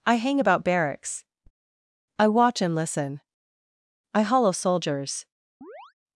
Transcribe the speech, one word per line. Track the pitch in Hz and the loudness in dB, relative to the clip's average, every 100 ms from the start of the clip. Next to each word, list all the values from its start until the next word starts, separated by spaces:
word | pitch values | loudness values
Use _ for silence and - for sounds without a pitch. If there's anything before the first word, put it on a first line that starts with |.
"I | - | 2
hang | 233 247 277 | 0 0 0
about | 208 175 | 2 2
barracks. | - 180 151 - - - _ _ _ _ _ _ _ _ _ - | 2 0 0 -4 -12 -14 _ _ _ _ _ _ _ _ _ 0
I | 214 | 2
watch | 220 240 - | 4 2 2
and | 180 | -2
listen. | 160 160 - 139 143 _ _ _ _ _ _ _ _ _ | -2 -2 -4 -6 -8 _ _ _ _ _ _ _ _ _
I | 208 | -2
hollow | 208 262 220 | 2 2 2
soldiers. | 175 185 180 160 139 139 - - _ _ _ 311 587 960 _ _ | 2 0 0 0 -4 -6 -10 -14 _ _ _ -20 -18 -20 _ _